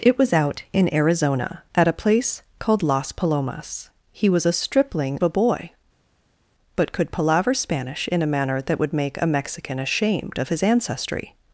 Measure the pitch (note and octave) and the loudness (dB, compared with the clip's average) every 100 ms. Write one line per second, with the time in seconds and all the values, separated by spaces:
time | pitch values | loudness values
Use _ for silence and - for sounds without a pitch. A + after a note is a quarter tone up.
0 | A#3+ B3+ C4+ E3 D3 - - F#3+ F#3 D3+ | 4 4 2 2 0 -4 -4 0 2 4
1 | D3+ E3+ C#3+ C3+ B2 - _ - E3+ - | 2 2 0 0 -4 -8 _ 2 2 2
2 | G#3+ A3+ - - _ _ - G#3+ D#3 C3+ | 2 2 0 -10 _ _ 0 2 2 0
3 | - - E3+ D3 C3 - - - - _ | -4 -4 0 0 -2 -6 -12 -14 -16 _
4 | _ - G#3 F3+ E3+ E3+ - C4+ C#4 E3 | _ 0 2 4 2 0 0 0 2 -2
5 | C3+ C#3 E3+ F#3+ A#3 F#3 E3+ _ _ _ | -2 0 0 2 0 0 -8 _ _ _
6 | _ _ _ _ _ _ _ - D#3+ - | _ _ _ _ _ _ _ -2 -2 0
7 | D#3+ - D#3 D#3+ F#3 C4 - D3 B2+ C#3+ | -2 0 2 2 2 -2 -2 -4 -4 -8
8 | - F3 D#3 C#3+ C3+ C3+ C3+ D#3+ D3+ D3+ | -2 0 2 0 0 -2 -2 0 0 0
9 | C#3+ - E3 D3 - - - C3 C3+ - | -2 -2 0 0 -2 -12 -8 -6 -4 0
10 | G#3+ G3 - - B2+ E3 G3 A#3+ - B2 | 0 0 -4 -6 -4 0 2 2 0 -8
11 | - - - _ _ | -6 -8 -8 _ _